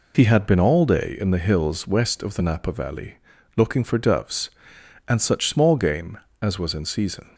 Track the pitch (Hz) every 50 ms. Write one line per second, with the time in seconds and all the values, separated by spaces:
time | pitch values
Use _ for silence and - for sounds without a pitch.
0 | _ _ - - 123 107 117 107 101 - 101 87 90 113 156 175 170 127 92 -
1 | - - - - 104 95 92 87 82 95 104 87 78 76 73 - - - 95 110
2 | 117 - - - - 98 - - 87 85 80 - - 92 80 - 67 67 76 64
3 | - - - _ _ _ _ _ _ _ _ - 113 - - 131 120 - - 113
4 | - 120 95 65 - - - - - - _ _ _ - - - - - - -
5 | _ - 123 110 - - 101 - - - - 151 151 165 160 123 95 78 73 78
6 | 85 85 113 - _ _ _ _ - 107 92 - 87 78 80 78 78 - - -
7 | 104 90 - - - - _